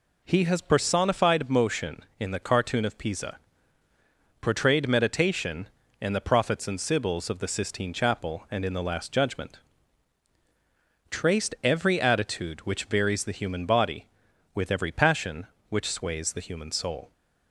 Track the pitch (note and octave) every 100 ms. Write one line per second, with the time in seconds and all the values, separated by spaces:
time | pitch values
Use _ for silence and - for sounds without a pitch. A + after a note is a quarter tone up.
0 | _ _ - F3+ E3+ F3+ - D3 - F3
1 | F#3 - F3 E3 C3 B2+ A2+ - E2+ -
2 | - _ G2 F#2+ - B2 - B2 G#2+ -
3 | A2 F#2+ - - _ _ _ _ _ _
4 | _ _ _ _ A#2+ G#2+ C3+ D3+ C3 A#2+
5 | A2+ - F3+ - F#2 D#2+ G2 _ _ _
6 | G2+ G2 - B2 - A2 - F#2+ - D#3+
7 | A2 F2 - F#2+ F#2+ - F#2+ - F#2 -
8 | A#2+ A2+ E2 E2 - G2+ F#2+ F#2 F2 E2+
9 | - - C3+ - D#2+ - _ _ _ _
10 | _ _ _ _ _ _ _ _ _ _
11 | _ - D#3+ G#3+ - - B2 E3 F#3+ F3+
12 | B2+ A2+ G#2+ - E2+ D#2 - F#2+ - G#2
13 | G2+ G#2 - F#2 G2 F2+ F2 A#2 G2+ E2+
14 | - _ _ _ _ - F#2 F#2+ E2+ -
15 | D3+ D3+ F#2 D#2 - _ _ G#2 - -
16 | F2+ D#2+ D#2+ - - E2+ D#2 - F2+ D2
17 | - _ _ _ _